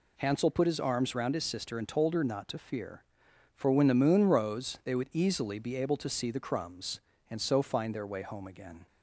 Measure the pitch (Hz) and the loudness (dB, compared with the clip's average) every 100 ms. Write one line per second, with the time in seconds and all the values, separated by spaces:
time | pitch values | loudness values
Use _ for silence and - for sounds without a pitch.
0 | _ _ 139 143 165 - 170 151 143 123 | _ _ 0 2 2 4 2 2 0 0
1 | 127 123 120 156 - 110 - 117 107 151 | 0 0 -2 -2 -4 -8 -6 -8 -4 0
2 | 160 170 135 104 98 - - 131 90 - | 2 2 -2 -4 -8 -14 -8 -6 -6 -12
3 | _ _ _ _ _ _ 139 135 143 123 | _ _ _ _ _ _ 2 6 6 6
4 | 143 190 202 139 107 107 131 - - 127 | 6 6 6 4 2 -6 -8 -10 -4 -4
5 | 135 160 190 175 110 104 117 127 131 147 | -2 0 0 0 -4 -4 -6 -4 -2 -2
6 | - - 120 120 - 120 85 90 - - | -2 -4 -4 -4 -4 -4 -4 -10 -10 -12
7 | _ _ _ 113 - 139 139 120 110 110 | _ _ _ -8 2 2 2 -2 -2 -6
8 | 101 95 92 104 95 92 95 85 90 _ | -6 -6 -6 -10 -12 -14 -16 -18 -20 _